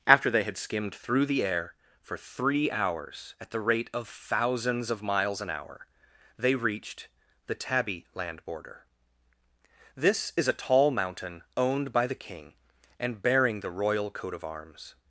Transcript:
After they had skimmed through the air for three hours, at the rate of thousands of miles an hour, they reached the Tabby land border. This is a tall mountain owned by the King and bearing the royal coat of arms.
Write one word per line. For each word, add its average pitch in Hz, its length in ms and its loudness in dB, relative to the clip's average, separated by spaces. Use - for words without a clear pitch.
After 139 240 8
they 107 120 4
had 101 140 -4
skimmed 107 380 -4
through 135 300 2
the 139 180 0
air 87 300 -2
for - 160 -8
three 143 540 0
hours, 85 680 -4
at - 120 -12
the 113 80 -4
rate 113 340 2
of 120 140 -6
thousands 120 800 0
of 107 140 -2
miles 101 380 0
an 95 80 -4
hour, - 380 -10
they 127 180 2
reached 113 520 -4
the 110 80 -2
Tabby 110 580 -2
land 85 300 -6
border. 73 420 -10
This 175 400 2
is 135 120 2
a 127 60 2
tall 135 360 4
mountain 92 540 -4
owned 131 360 0
by 120 160 2
the 127 80 -4
King 78 380 -14
and 120 220 -4
bearing 123 380 4
the 95 100 -4
royal 104 400 0
coat 95 240 -6
of 82 100 -8
arms. 80 520 -10